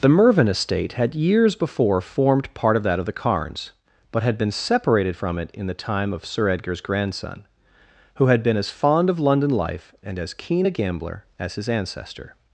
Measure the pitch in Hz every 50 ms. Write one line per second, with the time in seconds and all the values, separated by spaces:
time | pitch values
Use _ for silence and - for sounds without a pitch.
0 | - 135 151 180 220 247 220 175 123 104 92 - - - 95 87 90 87 - -
1 | 120 117 160 151 156 175 208 226 226 220 180 - 170 151 - - 123 101 98 90
2 | - - - - 135 135 135 131 135 - _ - - 110 110 113 101 101 87 90
3 | 87 95 - - - 123 104 82 76 73 78 - - - _ _ _ _ _ _
4 | _ _ - 113 110 123 110 104 110 104 101 - - - 233 240 - - 117 104
5 | 95 92 85 - - 90 85 85 85 - - 107 98 95 90 - - - 107 98
6 | 101 101 98 82 - - - - 107 98 92 87 98 90 90 - - - 98 101
7 | 101 98 95 - - 85 90 - 101 _ _ _ _ _ _ _ _ _ _ _
8 | _ _ _ - 135 127 123 117 110 120 110 104 95 - - - - 143 151 165
9 | 180 185 180 165 151 139 139 139 143 143 135 104 82 85 85 87 - _ _ _
10 | - 104 92 90 85 80 - - - - 165 180 185 196 175 - 104 92 87 80
11 | 80 85 87 101 _ _ _ - 92 90 - 104 104 120 117 110 95 90 - -
12 | - - - - 62 - - _ _ _